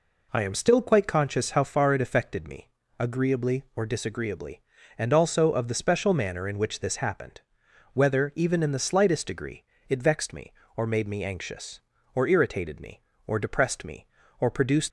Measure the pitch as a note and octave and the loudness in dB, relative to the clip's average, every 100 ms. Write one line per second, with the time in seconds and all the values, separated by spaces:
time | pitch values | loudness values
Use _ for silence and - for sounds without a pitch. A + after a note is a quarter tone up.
0 | _ _ _ A#2 G2 F#2+ - B3 - G#3+ | _ _ _ -4 -2 0 4 2 4 2
1 | G3+ D#3 C#3 C3+ - D3 C#3 D3+ C#3+ C3+ | 4 0 0 -2 0 0 0 2 2 2
2 | B2 B2 - F#2+ D#2 C#2 _ _ _ _ | 0 -2 -2 -10 -10 -16 _ _ _ _
3 | B2 B2+ C3 C3 B2 C3 - - A2 A2+ | -4 0 0 2 0 -2 -4 -8 -4 -4
4 | A2+ G#2 A2+ E2+ D2+ D2 _ _ - - | -4 -4 -6 -6 -10 -14 _ _ -20 -6
5 | A#2 D3+ E3 - D#3+ B2+ A#2 A#2 - F3 | 2 4 4 2 2 2 -2 -2 0 0
6 | G#3 E3+ G2 F2 F#2+ G2+ G#2+ - G2 - | 2 2 0 -4 -6 -2 -4 -2 -6 -2
7 | A#2+ - - - _ _ _ _ _ B2 | -4 -6 -14 -18 _ _ _ _ _ 2
8 | C#3 C3 C#3+ D#3+ E3+ F3 D3+ C3+ - F#3 | 2 4 0 0 0 2 0 0 0 4
9 | G3+ D#3+ - F2+ C#2+ - _ _ _ C3 | 4 2 -2 -8 -10 -12 _ _ _ 2
10 | D3 D3+ - - - _ _ - A2+ A2 | 2 0 -6 -10 -16 _ _ -6 0 0
11 | G2+ G2+ F#2+ F2+ - - - - _ _ | -2 -4 -4 -6 -10 -12 -14 -18 _ _
12 | _ B2+ B2+ F3+ C3 G2 E2 D2 A1 - | _ -2 4 4 4 0 -6 -8 -14 -18
13 | _ _ - G#2+ G#2+ - C3 - D#2+ - | _ _ -4 -2 -2 0 0 -2 -10 -14
14 | _ _ _ _ B2 - B2+ D3 - | _ _ _ _ -2 2 2 2 2